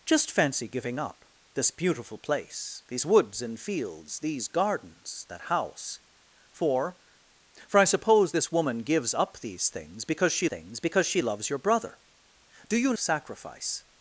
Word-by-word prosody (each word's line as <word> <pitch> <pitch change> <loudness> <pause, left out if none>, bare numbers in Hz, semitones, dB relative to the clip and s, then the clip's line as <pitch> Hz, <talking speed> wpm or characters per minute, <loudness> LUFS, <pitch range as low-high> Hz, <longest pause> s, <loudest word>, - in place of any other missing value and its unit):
Just 310 -1 +5
fancy 135 -5 +2
giving 125 +1 -5
up - - -8 0.3
this - - +4
beautiful 155 -11 -3
place, - - -5
these 125 +2 -1
woods 125 - +4
and 115 -2 -7
fields, 80 - -6
these 150 -7 -3
gardens, 180 - -3
that - - -13
house - - -3 0.5
for, 175 +8 -1 0.7
for' 200 - +6
'I 195 - +9
suppose 200 -1 +5
this 165 0 +1
woman 140 -8 +1
gives 140 -1 +2
up - - -1
these - - 0
things 90 +9 -9
because 165 +1 +2
she 170 - +2
things 115 - -4
because 170 +2 +2
she - - +2
loves 105 0 -2
your 140 - -3
brother. 225 +2 0 0.7
Do 220 - +2
you 260 +2 +3
sacrifice?' 155 -4 -3
155 Hz, 155 wpm, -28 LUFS, 115-190 Hz, 0.7 s, I